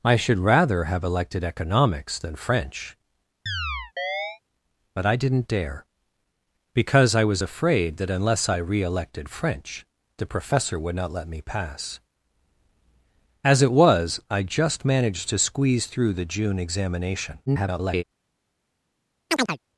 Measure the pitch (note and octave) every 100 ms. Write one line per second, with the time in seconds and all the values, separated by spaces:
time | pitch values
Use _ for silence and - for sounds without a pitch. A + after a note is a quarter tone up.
0 | A#2 A#2+ - G#2 F#2+ C3 E3 F2+ D#2 F#2
1 | F2 F2 F2 F#2+ E2+ - E2 G#2+ C#3 D#2
2 | - - D#2 D#2 - B2 C#2 - - -
3 | _ _ _ _ - C6+ C6+ C6+ A#5+ -
4 | C#5 - - A3 _ _ _ _ _ F#2+
5 | G2 A#2+ C3+ C3 A#2 G#2+ D2+ C#2+ - _
6 | _ _ _ _ _ _ _ - A2+ C#3
7 | B2+ A2+ A2 F#2+ F#2+ - E3 C3 E2+ D#2
8 | F#2+ F#2 G#2 A#2 - F2 E2+ G#2 F2+ F2+
9 | D#2+ - D2 - E3 D#2 - - - _
10 | _ - G#2 F#2+ - C#3 - F2 E2 F2+
11 | F2+ F2 E2 D#2+ - G#2+ E2+ C2+ - -
12 | _ _ _ _ _ _ _ _ _ _
13 | _ _ _ _ C#3 C3+ C3+ B2+ E3 F#2
14 | E2+ - _ G2 F#2+ - D#3 - C3+ C3+
15 | A#2+ F2+ - G#2+ - - C3+ B2 - -
16 | A#2 F2+ E2+ F#2+ G#2+ F#2+ F2 F2+ F#2+ F2
17 | F2+ F#2+ - D#2+ - C3+ F#2+ F2+ F#2 F2+
18 | - _ _ _ _ _ _ _ _ _
19 | _ _ _ D#4 A#3 D3+ _